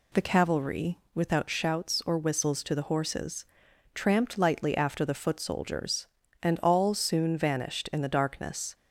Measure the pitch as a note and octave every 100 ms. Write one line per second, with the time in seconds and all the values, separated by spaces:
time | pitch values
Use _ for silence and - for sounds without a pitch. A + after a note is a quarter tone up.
0 | _ - - F#3 E3+ D#3 C3+ - E3 F3
1 | _ - E3+ D#3 - - E3 D#3+ - -
2 | - E3 D#3 D3+ D3+ C#3+ - D3 C#3+ D#3
3 | D#3 - - - - _ _ _ _ -
4 | G#3 G3+ B3 G3+ F3 D3+ D3+ - D3 -
5 | D3 C#3 - D#3 - - - C#2+ - -
6 | - _ _ _ E3+ E3 F3 F3+ G3 G#3
7 | - E3 E3 D#3+ D#3 C3+ - - - D#3
8 | C#3 C#3 C#3 - - - - - _